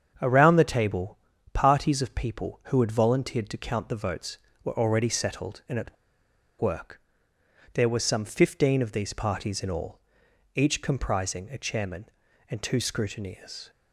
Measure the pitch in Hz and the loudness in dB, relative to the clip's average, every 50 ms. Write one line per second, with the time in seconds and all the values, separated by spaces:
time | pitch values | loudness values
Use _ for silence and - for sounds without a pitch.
0 | _ _ _ - - 127 123 135 147 165 170 165 151 - - 123 107 104 - 92 | _ _ _ -4 -2 4 8 8 8 10 8 8 4 4 2 0 0 0 0 -2
1 | 90 - - _ _ _ _ _ _ - _ - - 135 143 143 - 160 143 135 | -6 -6 -10 _ _ _ _ _ _ -6 _ 4 6 6 6 6 2 0 0 0
2 | 139 - _ - - 117 - - 92 - - _ _ - - 131 120 104 110 120 | -2 -4 _ -6 -6 -6 -6 -6 -8 -8 -10 _ _ 0 2 2 2 2 4 4
3 | 113 113 123 135 123 - - 123 101 - - - - - 123 113 85 - 127 107 | 4 4 4 2 -2 -4 -6 -6 -6 -6 -10 -10 -6 -4 -4 -4 -4 -4 -8 -4
4 | - 95 82 - - - - _ _ _ _ _ _ 131 120 - 117 110 110 110 | -4 -6 -6 -6 -8 -14 -14 _ _ _ _ _ _ -6 -2 0 0 2 2 2
5 | 117 117 - - - 98 - - 92 92 - - _ - 135 113 - - _ _ | 2 0 -2 -2 -4 -4 -4 -6 -10 -10 -12 -14 _ -8 -6 -6 -6 -8 _ _
6 | _ _ _ _ _ _ _ _ _ _ _ _ 120 101 82 78 - _ - _ | _ _ _ _ _ _ _ _ _ _ _ _ -2 -2 -2 -4 -10 _ -20 _
7 | _ _ _ _ _ _ _ _ _ _ _ _ _ _ _ - 120 117 120 117 | _ _ _ _ _ _ _ _ _ _ _ _ _ _ _ 0 0 2 2 0
8 | - - 127 110 107 - - - 175 - - _ 147 135 135 131 123 107 - 107 | -2 -2 -2 -2 -4 -8 2 2 2 2 4 _ 2 4 4 2 0 -2 -4 -6
9 | 104 - - - - 107 95 - - 110 95 - - 95 90 76 - - - _ | -6 -6 -6 -4 -2 -2 -2 -2 -4 -6 -6 -4 -6 -4 -4 -6 -6 -10 -14 _
10 | _ _ _ _ _ _ _ _ _ _ _ - 139 147 - - - - 143 123 | _ _ _ _ _ _ _ _ _ _ _ 0 0 0 0 -2 -2 -4 -2 -2
11 | - - 110 95 95 95 - 90 92 113 139 117 - - - 113 101 92 85 85 | -2 -2 -2 -2 -2 -4 -8 -10 -10 -12 -14 -10 -8 -4 -4 -4 -4 -4 -6 -10
12 | 110 _ _ _ _ _ _ _ _ _ 127 110 - - - 123 - - - - | -12 _ _ _ _ _ _ _ _ _ -10 -8 -4 -2 -2 0 -2 -2 -2 -2
13 | 110 101 - - 101 92 95 - - - - - - - _ _ _ _ | -4 -4 -4 -8 -10 -10 -12 -16 -18 -16 -16 -16 -16 -20 _ _ _ _